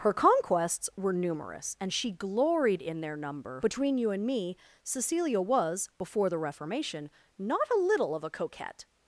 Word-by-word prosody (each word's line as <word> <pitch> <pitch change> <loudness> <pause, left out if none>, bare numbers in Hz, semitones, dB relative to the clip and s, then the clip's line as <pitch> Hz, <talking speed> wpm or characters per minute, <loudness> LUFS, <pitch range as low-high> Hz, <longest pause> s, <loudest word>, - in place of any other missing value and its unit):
Her 210 -4 +4
conquests 315 - +4
were 195 0 0
numerous, 175 -4 -3
and 190 -2 -4
she 245 - +1
gloried 220 - +2
in 160 -1 -6
their 150 -1 -5
number, 140 -3 -9
between 265 +5 +2
you 230 -3 +1
and 200 +3 -2
me, 190 -9 -2 0.3
Cecilia 270 - +1
was, 185 -4 +1
before 190 +1 0
the 170 - -2
reformation, 155 - -5 0.3
not 215 +9 0
a - - +5
little 385 - +3
of 160 - -6
a 160 - -5
coquette. 480 - -8
195 Hz, 165 wpm, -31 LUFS, 165-260 Hz, 0.3 s, a